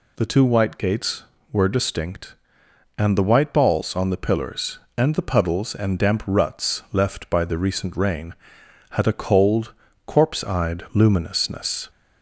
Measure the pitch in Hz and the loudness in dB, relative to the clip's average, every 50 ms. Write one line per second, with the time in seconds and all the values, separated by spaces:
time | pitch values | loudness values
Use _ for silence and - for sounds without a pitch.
0 | _ _ _ - 117 - - 139 131 123 117 113 110 95 - - - 92 101 117 | _ _ _ -6 -4 2 4 4 4 6 4 2 2 2 -2 -4 -2 -2 -2 -2
1 | - - - - - _ _ _ _ _ - 104 95 95 110 123 - - - - | -2 -6 -8 -8 -14 _ _ _ _ _ 0 2 2 2 2 0 -2 -2 -4 -6
2 | 80 87 98 - - - - _ _ _ _ _ _ _ _ _ _ _ _ - | -6 -6 -10 -12 -16 -20 -20 _ _ _ _ _ _ _ _ _ _ _ _ 0
3 | 107 104 101 98 95 98 113 135 151 151 - 151 135 104 82 80 - - - 92 | 2 2 2 2 4 4 4 4 2 2 2 2 4 4 2 0 -2 -4 -4 -2
4 | 92 95 92 - - - 98 80 67 64 - - - - - - _ _ _ - | -2 -2 -2 -4 0 0 0 0 -2 -6 -8 -8 -10 -10 -10 -14 _ _ _ -2
5 | 123 147 151 - - - - 117 90 87 85 92 110 - - - 104 98 95 90 | 0 0 0 -2 -4 0 0 0 2 2 -2 -2 -4 -6 -8 -6 -4 -2 0 0
6 | 101 101 107 107 - - 95 101 82 - - - - - - - - _ - 98 | 2 2 0 0 -2 0 0 2 0 0 -4 -8 -8 -8 -8 -8 -10 _ 0 0
7 | 98 95 - - - _ 98 87 85 87 87 82 92 98 92 - - 92 85 85 | 0 0 -4 -12 -6 _ -2 -2 0 0 -2 -2 -2 -2 -2 -4 -8 -6 -2 -2
8 | 98 101 87 76 80 85 - _ _ - - - - - _ _ _ _ - - | -2 -2 -2 -4 -8 -14 -16 _ _ -20 -20 -20 -20 -20 _ _ _ _ -4 0
9 | 98 110 104 - - - 104 95 98 101 107 117 110 - - _ _ _ _ _ | 0 0 -2 -2 -2 2 4 4 4 4 2 0 -4 -6 -16 _ _ _ _ _
10 | _ - - 147 156 156 - - - 104 95 87 85 82 85 85 - - - 104 | _ 0 2 2 2 2 0 -10 -6 -4 -2 -2 -2 -2 -4 -8 -10 -2 2 4
11 | 110 110 101 87 80 82 - - - - - - - - - - - - _ _ | 4 6 4 2 -2 -4 -4 -4 -4 -4 -6 -10 -8 -8 -8 -10 -12 -16 _ _
12 | _ _ _ _ | _ _ _ _